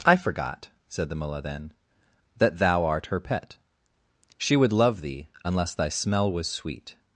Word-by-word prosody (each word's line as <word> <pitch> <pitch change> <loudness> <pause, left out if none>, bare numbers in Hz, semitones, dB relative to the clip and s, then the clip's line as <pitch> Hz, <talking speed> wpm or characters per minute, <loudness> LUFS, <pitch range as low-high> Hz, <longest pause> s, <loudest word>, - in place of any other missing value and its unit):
"I 175 - +10
forgot," 180 - -4 0.2
said - - -4
the 80 - -6
mullah 75 -1 -5
then, 75 +2 -9 0.6
"that 85 - +4
thou 90 -2 +4
art 75 -1 -1
her - - -2
pet. - - -5 0.8
She 145 - +3
would 130 -5 +5
love 115 -3 +4
thee 70 +1 -9 0.2
unless 90 -1 -1
thy - - 0
smell 100 -1 +1
was 85 -2 -3
sweet." - - -7
85 Hz, 170 wpm, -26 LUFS, 75-100 Hz, 0.8 s, I